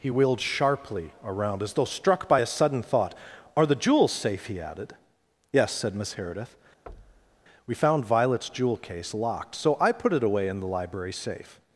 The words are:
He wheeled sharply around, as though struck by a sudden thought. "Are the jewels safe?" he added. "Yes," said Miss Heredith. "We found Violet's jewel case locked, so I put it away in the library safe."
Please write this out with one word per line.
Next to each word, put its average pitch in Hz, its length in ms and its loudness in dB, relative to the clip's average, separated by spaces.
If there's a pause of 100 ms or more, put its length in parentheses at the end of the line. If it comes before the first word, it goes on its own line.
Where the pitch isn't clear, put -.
He 135 80 -2
wheeled 131 320 4
sharply 139 720 -2 (140)
around, 101 360 -2
as 107 120 -4
though 143 100 2
struck - 460 0
by 139 100 8
a 117 80 2
sudden 139 380 0
thought. 104 320 0 (420)
"Are 156 80 6
the 147 80 2
jewels 226 380 4
safe?" 101 340 -4
he 92 160 -8
added. 80 340 -10 (560)
"Yes," 127 200 4
said 101 240 -4
Miss 101 180 -6
Heredith. 95 420 -10 (1080)
"We 120 80 -6
found 151 320 2
Violet's 117 460 2
jewel 123 260 -2
case - 380 -10
locked, 107 420 -6
so 151 240 0
I 214 140 4
put 240 180 0
it 139 140 2
away 101 240 2
in 98 100 -4
the 95 80 -6
library 92 460 -6
safe." - 480 -10 (140)